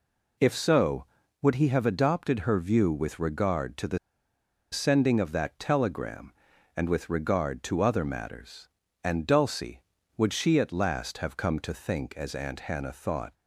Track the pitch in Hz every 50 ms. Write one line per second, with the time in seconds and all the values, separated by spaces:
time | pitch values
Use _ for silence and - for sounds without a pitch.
0 | _ _ _ _ _ _ _ _ 135 123 - - - - 160 139 98 76 69 65
1 | - _ _ _ _ _ _ _ - 139 123 127 151 139 127 135 110 120 95 87
2 | 139 139 165 175 - - 135 107 87 123 110 95 85 92 110 117 104 85 78 71
3 | 78 76 - - 82 80 76 - 104 98 90 78 67 62 62 - - 78 82 -
4 | _ _ _ _ _ _ _ _ _ _ _ _ _ _ - - - 147 139 139
5 | 127 135 120 110 98 80 76 85 76 - _ _ - - 147 139 127 101 76 69
6 | 60 55 53 - 64 69 _ _ _ _ _ _ _ _ _ - 87 85 87 78
7 | - - 85 82 78 - 101 90 78 69 67 64 - - 98 82 95 120 107 107
8 | 78 71 67 60 57 - - - - - - - - _ _ _ _ _ _ _
9 | - 90 85 82 78 80 139 147 147 - - - - 60 62 - _ _ _ _
10 | _ _ _ - 110 104 - - - 170 160 147 113 - 85 87 101 90 76 64
11 | - - - - - 80 - - - 90 80 73 - - 78 - - - 95 73
12 | 67 67 - - 73 69 - 65 69 69 - - - - - 71 69 65 - -
13 | - 95 82 69 57 - _ _ _